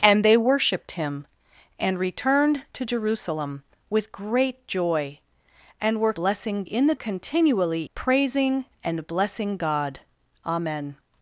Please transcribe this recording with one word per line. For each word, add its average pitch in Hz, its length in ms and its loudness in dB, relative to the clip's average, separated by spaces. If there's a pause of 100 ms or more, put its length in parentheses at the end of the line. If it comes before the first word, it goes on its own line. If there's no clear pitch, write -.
And 208 220 6
they 220 120 8
worshipped 240 540 0
him, 147 360 -4 (520)
and 190 200 -2
returned 269 640 0 (100)
to 254 120 -6
Jerusalem 175 760 -2 (260)
with 214 220 -2
great 247 560 -2
joy: 160 520 -2 (600)
and 220 200 -2
were 220 140 2
blessing 202 500 -2
in 233 240 0
the 311 80 4
continually, 196 920 0 (100)
praising 269 720 0 (180)
and 165 220 -4
blessing 202 500 -2
God, 147 440 -2 (460)
Amen. 156 500 -4 (260)